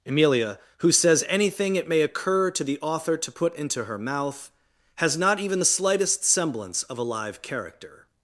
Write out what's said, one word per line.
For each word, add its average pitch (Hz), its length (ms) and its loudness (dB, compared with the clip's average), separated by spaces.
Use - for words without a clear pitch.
Emilia, 127 540 2
who - 140 4
says 160 360 4
anything 196 480 0
it 180 120 -2
may 160 140 2
occur 185 500 0
to - 120 -4
the 139 180 -2
author 156 360 -2
to 160 140 -6
put 165 260 -2
into 135 300 -4
her 107 120 -8
mouth, 139 540 -6
has 156 200 2
not 190 220 4
even 196 200 -2
the 180 80 0
slightest 190 600 2
semblance 117 600 0
of 123 140 -8
a 120 40 -2
live 110 400 -6
character. 87 640 -10